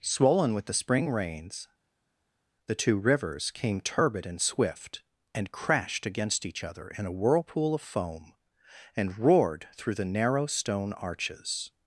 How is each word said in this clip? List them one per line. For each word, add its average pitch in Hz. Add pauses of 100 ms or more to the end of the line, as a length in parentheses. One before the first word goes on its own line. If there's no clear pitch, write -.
Swollen 139
with 101
the 110
spring 131
rains, 87 (1000)
the 110
two 110
rivers 98
came 101
turbid 107
and 87
swift - (320)
and 101
crashed -
against 107
each 85
other - (100)
in 101
a 90
whirlpool 156
of 151
foam 82 (600)
and 95
roared 110
through 107
the 101
narrow 117
stone 101
arches. - (160)